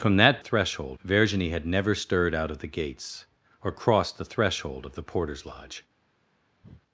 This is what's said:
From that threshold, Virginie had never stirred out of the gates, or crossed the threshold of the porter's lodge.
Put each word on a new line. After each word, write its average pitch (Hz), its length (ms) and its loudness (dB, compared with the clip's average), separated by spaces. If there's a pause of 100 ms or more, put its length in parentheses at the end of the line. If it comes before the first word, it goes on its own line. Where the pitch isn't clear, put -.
From 101 160 4
that 123 240 6
threshold, 76 640 -2
Virginie 95 460 2
had 80 160 -4
never 98 280 0
stirred 87 400 0
out 78 160 -2
of 76 100 -8
the - 140 -12
gates, - 520 -8 (360)
or 92 120 -4
crossed - 440 2
the 92 60 -10
threshold 76 640 -2
of 71 80 -14
the 80 100 -12
porter's 76 420 -6
lodge. - 380 -16 (1120)